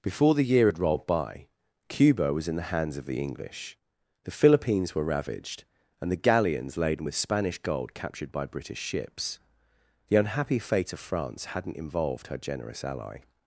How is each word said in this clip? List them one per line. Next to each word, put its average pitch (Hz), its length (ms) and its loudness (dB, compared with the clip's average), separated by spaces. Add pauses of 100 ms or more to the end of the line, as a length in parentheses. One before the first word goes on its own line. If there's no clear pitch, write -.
Before 147 320 4
the 143 100 4
year 123 240 6
had 85 140 4
rolled 78 260 2
by, 78 420 -2 (420)
Cuba 104 420 4
was 78 160 -2
in 80 80 -2
the 85 80 -2
hands 80 320 -2
of 67 100 -10
the 65 140 -4
English, - 580 -8 (460)
the - 80 -10
Philippines 113 640 4
were 78 100 -2
ravaged 71 600 -4 (360)
and 87 120 -2
the 90 40 2
galleons 82 640 2
laden 80 280 0
with 73 120 -6
Spanish 101 420 -2
gold 65 360 -4
captured - 380 -10
by 71 140 -4
British 71 320 -10
ships. - 640 -8 (680)
The 104 60 4
unhappy 104 440 2
fate 98 340 0
of 90 60 -12
France 71 460 -6
hadn't 92 320 -8
involved 78 500 -4
her 67 100 -8
generous 62 460 -8
ally. 60 360 -8 (280)